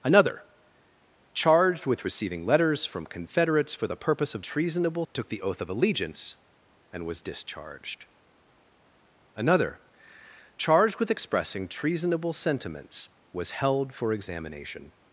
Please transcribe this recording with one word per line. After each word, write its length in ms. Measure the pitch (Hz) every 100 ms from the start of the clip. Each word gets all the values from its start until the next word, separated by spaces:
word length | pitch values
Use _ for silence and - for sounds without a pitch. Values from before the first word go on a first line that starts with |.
Another, 400 | 127 196 151 - - _ _ _ _ _ _ _ _
charged 520 | - 165 160 185 170
with 180 | 139 120
receiving 420 | - - 101 85
letters 400 | 87 151 165 147
from 200 | - 87
Confederates 680 | 80 - 85 - 165 156 143
for 140 | - 104
the 80 |
purpose 380 | 90 - 147 147
of 100 | 107
treasonable, 680 | - 143 170 165 170 165 165
took 160 | 135 -
the 140 | -
oath 180 | 95 90
of 80 | 85
allegiance, 680 | 98 208 185 80 78 - - _ _ _ _ _
and 140 | 87 82
was 160 | 82
discharged. 840 | 82 76 - - 78 69 - - - _ _ _ _ _ _ _ _ _ _ _ _
Another, 460 | - 123 180 87 - _ _ - - - - - -
charged 420 | - 160 220 -
with 120 | 220
expressing 560 | - - 98 80 101 92
treasonable 680 | - 151 170 175 170 170
sentiments, 760 | 160 165 135 92 73 65 - - _ _
was 180 | 90 87
held 420 | - 135 135 135
for 200 | - 113
examination. 800 | 110 95 85 80 73 73 73 71 _ _